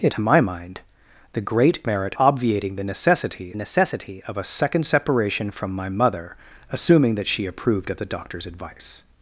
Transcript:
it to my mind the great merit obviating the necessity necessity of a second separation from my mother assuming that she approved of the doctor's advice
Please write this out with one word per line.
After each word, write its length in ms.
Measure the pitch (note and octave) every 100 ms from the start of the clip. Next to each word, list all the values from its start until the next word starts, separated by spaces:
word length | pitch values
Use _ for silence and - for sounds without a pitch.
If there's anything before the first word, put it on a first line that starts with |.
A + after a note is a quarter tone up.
it 120 | E3+
to 100 | -
my 180 | G#2+ D#3
mind 400 | G2+ F2 F2+ F#2 - _ _ - _
the 80 | A2+
great 440 | G2 A2 C#3+ F3+ A#2+
merit 320 | G2+ G2 -
obviating 560 | C3 C#3 B2 G#2 G2 G2
the 80 |
necessity 720 | G2 F#2+ - F3 G2 - F2+ G#2+
necessity 680 | G#2 - F#3 G2+ - F#2+ -
of 120 | G2
a 60 |
second 420 | F#2+ - D3 E3 D#3
separation 640 | D3 - B2+ G#2 - G#2
from 200 | - F#2+
my 180 | F#2+ F#2+
mother 460 | G2 A#2+ F#2+ E2+ - - - -
assuming 440 | - - E3 B2+
that 120 | G#2+ G2
she 200 | - F#2+
approved 440 | - - G2+ F#2
of 60 | F#2
the 100 | F#2
doctor's 400 | F2+ - F2 F2+
advice 580 | F2 E2 - - - _ _